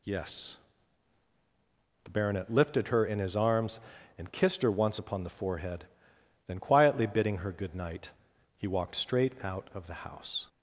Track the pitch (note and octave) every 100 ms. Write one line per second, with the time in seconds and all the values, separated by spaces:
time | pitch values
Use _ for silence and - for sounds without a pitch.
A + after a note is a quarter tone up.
0 | - G2 D2+ - - - _ _ _ _
1 | _ _ _ _ _ _ _ _ _ _
2 | - G2+ G#2 G2+ F#2+ A2+ D3+ C3+ G2+ A#2
3 | G#2 G#2 F#2+ G#2 A2 A2+ A2 - - -
4 | - - F2+ - F#3 F#3 A#2+ G2 G#2+ -
5 | - G2 F2+ - F#2+ F2 F2+ E2+ - _
6 | _ _ _ _ - F2+ - C#3 D3 C#3
7 | A2 A2 G#2+ G2 G2 E2+ F#2+ F2+ E2+ E2+
8 | - _ _ _ _ _ G2+ F#2 F2 -
9 | - B2+ C3 C3 F#2+ F#2+ - G2 E2+ E2+
10 | - - - - - _